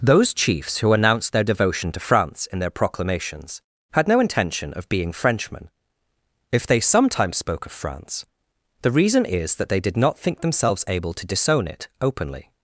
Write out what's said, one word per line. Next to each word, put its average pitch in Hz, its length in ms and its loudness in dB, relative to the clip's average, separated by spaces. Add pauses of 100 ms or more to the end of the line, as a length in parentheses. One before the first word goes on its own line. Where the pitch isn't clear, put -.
"Those 165 300 6
chiefs - 440 -2
who 110 160 4
announced 110 380 2
their 110 120 2
devotion 98 480 0
to - 80 -8
France - 520 0
in 95 60 -6
their 90 140 -2
proclamations, 87 880 -4 (300)
had 160 160 2
no 233 120 4
intention 87 520 -2
of 90 160 -10
being 85 240 0
Frenchmen; - 560 -2 (840)
if 123 140 0
they 120 140 2
sometimes 202 560 2
spoke - 300 -6
of - 60 -16
France, - 520 -10 (560)
the 123 120 0
reason 214 340 4
is 85 300 -4
that - 120 -4
they 95 140 0
did 95 160 -2
not 131 200 2
think - 220 -4
themselves 123 480 -2
able 87 240 -2
to - 140 -10
disown 101 420 0
it - 220 -14 (100)
openly. 71 500 -4 (140)